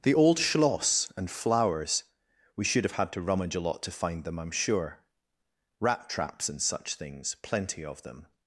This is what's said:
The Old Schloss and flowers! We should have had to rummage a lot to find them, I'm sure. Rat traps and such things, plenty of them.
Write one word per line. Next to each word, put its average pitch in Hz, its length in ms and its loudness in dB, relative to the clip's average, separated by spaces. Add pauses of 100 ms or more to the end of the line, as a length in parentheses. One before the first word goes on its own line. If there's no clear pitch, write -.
The 139 120 6
Old 160 240 8
Schloss - 760 2
and 95 160 -4
flowers! 104 720 0 (520)
We 104 80 -2
should 117 200 2
have 95 100 0
had 95 180 0
to - 80 -6
rummage 90 340 0
a 92 60 0
lot 85 220 -2
to - 80 -8
find 85 340 -4
them, 82 140 -6
I'm 82 120 -6
sure. 85 500 0 (800)
Rat 120 320 0
traps - 400 -4
and 71 140 -6
such - 320 -4
things, 69 480 -10
plenty 95 420 -4
of 71 180 -12
them. 73 260 -16 (180)